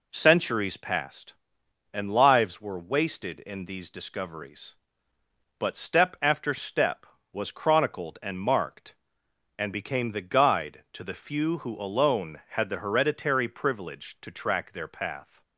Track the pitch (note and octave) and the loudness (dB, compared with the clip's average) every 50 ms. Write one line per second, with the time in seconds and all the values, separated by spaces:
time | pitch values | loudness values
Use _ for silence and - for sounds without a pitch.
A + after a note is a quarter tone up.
0 | _ _ - - - D#3 E3 F3 - - A#2+ A2 G2+ F#2+ - - - - F#2 E2 | _ _ -10 6 8 8 8 8 4 0 0 0 0 -2 -4 -8 -6 -2 -2 -2
1 | C#2 C#2 - - - - _ _ _ _ _ _ _ _ _ _ _ _ - G#2 | -4 -6 -16 -18 -20 -20 _ _ _ _ _ _ _ _ _ _ _ _ -8 -6
2 | G2+ G2+ G#2 A#2 C3+ C#3 C3+ B2 A2 F2+ F2 - G#2+ G#2 F#2+ F2+ E2+ F2 C3+ D3 | -6 0 4 6 8 8 8 6 4 0 -4 -10 -10 -8 -8 -8 -6 -2 0 0
3 | D#3+ D#3+ - - - F#2 D#2+ - - - G2+ G2 F#2 F2 G2 F#2 F2 - - F2+ | 0 0 -4 -6 -8 -8 -8 -8 -12 -10 -8 -8 -8 -8 -8 -10 -10 -12 -12 -12
4 | - - - G#2 F#2+ F2 D#2+ D#2+ D2 C2+ D2 - - - _ _ _ _ _ _ | -12 -10 -8 -8 -8 -8 -8 -12 -14 -14 -16 -20 -20 -20 _ _ _ _ _ _
5 | _ _ _ _ _ _ _ _ _ _ _ _ G#2+ G2 - - - - - E3 | _ _ _ _ _ _ _ _ _ _ _ _ -2 -2 -2 -2 -8 2 4 4
6 | F3+ F3+ - _ C#3+ C#3+ D3+ - - D3 C3+ - - - _ D#3+ C3+ F2+ - _ | 4 4 2 _ 0 0 0 2 -2 -4 -4 -4 -8 -4 _ 2 2 2 2 _
7 | - - _ _ _ _ - F#2+ G2+ - - - - D#3+ D#3 D#3+ D3 A#2 - - | -12 -20 _ _ _ _ -8 -8 -8 -8 -8 -2 2 4 4 4 4 2 -2 -6
8 | F2 D#2+ - - - G2+ F#2 F#2 G2 A#2+ C3+ A2 E2 C2 _ - _ - _ _ | -8 -8 -10 -10 -10 -8 -6 -2 0 2 2 2 2 -2 _ -20 _ -20 _ _
9 | _ _ _ _ _ _ _ _ _ _ _ - G#2 G#2 F#2+ G#2+ G2+ - C#3 B2+ | _ _ _ _ _ _ _ _ _ _ _ -6 -6 -4 -4 -6 -6 -2 -2 -2
10 | A#2+ A#2 G#2 G#2 F#2 F2+ - C3 C#3+ C3+ G#2 F2 D#2 D2+ - - _ _ - - | -2 -2 -4 -6 -6 2 4 6 6 6 4 2 -2 -6 -12 -18 _ _ -14 -12
11 | - F#2 F2+ - - - C#3+ D3 D3+ D#3+ E3+ D#3+ - B2+ G#2+ - G2+ G2 G2 A#2+ | -10 -10 -10 -12 -10 -6 -4 -2 -2 -2 -2 -4 -4 -8 -6 -4 -6 -2 2 2
12 | C#3+ D3 C3 G#2 F2+ D#2+ D#2 D2 _ _ - - G#2+ G2 G2+ F2 G2 G2+ G#2 B2 | 4 4 2 0 -2 -6 -10 -16 _ _ -2 -2 -2 -2 -4 -6 -4 -2 2 4
13 | C#3 D3+ C#3+ - - D3+ C3+ C3 B2 A2+ _ - - C#3+ B2+ G#2 F#2 E2 C#2 C#2 | 4 2 2 0 -2 0 0 2 0 -2 _ -2 -2 -2 -2 -2 -6 -10 -10 -12
14 | - - - _ - - - - - A2 F#2+ F2+ E2 - - F2 D#2+ D#2 - - | -14 -18 -16 _ -16 -14 -12 -6 -2 0 0 0 -2 -6 -10 -10 -10 -10 -8 -6
15 | - E2+ D2 C#2 - _ _ - _ _ _ | -6 -6 -6 -10 -14 _ _ -20 _ _ _